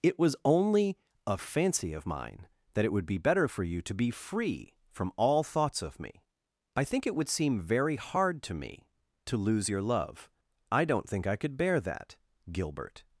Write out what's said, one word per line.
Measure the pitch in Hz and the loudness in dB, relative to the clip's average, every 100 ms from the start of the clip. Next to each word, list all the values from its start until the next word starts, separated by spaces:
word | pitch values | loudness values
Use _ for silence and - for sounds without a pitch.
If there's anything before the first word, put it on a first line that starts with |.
It | 175 - | 2 4
was | 165 131 | 2 4
only | 135 165 208 208 202 185 _ _ - | 4 6 6 4 2 -2 _ _ -4
a | 98 | -4
fancy | - 147 185 - 87 | -2 2 2 2 -4
of | 78 - | -4 -6
mine | 73 58 50 85 _ _ | -6 -8 -12 -20 _ _
that | 107 107 | 0 2
it | |
would | 101 85 | 0 0
be | 95 | 0
better | 107 190 151 | 2 2 2
for | - | -2
you | 87 85 | -4 -4
to | - | -4
be | 98 120 | -2 -2
free | - - 214 214 78 - _ _ | -2 -6 -4 -2 -4 -10 _ _
from | - 92 - | -6 -6 0
all | 120 147 | 2 2
thoughts | 151 160 147 - | 0 -2 -2 -2
of | 80 - | -8 -10
me. | - - _ _ _ _ _ - | -14 -14 _ _ _ _ _ -4
I | |
think | 139 269 262 | 0 0 -2
it | 165 | -2
would | 147 | -2
seem | - 151 113 | 0 2 0
very | 82 117 151 139 | 0 0 0 -2
hard | - 180 190 165 | -4 0 0 -2
to | - | -6
me | 82 67 - _ _ _ _ - | -8 -8 -12 _ _ _ _ -4
to | 117 | 0
lose | 98 107 101 | 2 2 2
your | 98 | -2
love. | 104 117 - - - _ _ _ _ | 0 0 -2 -10 -20 _ _ _ _
I | 123 | 0
don't | 156 117 - | 2 0 0
think | 101 98 | -2 0
I | 104 | -2
could | 151 135 | -2 0
bear | 180 170 | 2 2
that, | 90 - - - _ _ - | 0 -6 -10 -20 _ _ -8
Gilbert." | 87 80 73 52 - _ _ | -4 -4 -6 -12 -14 _ _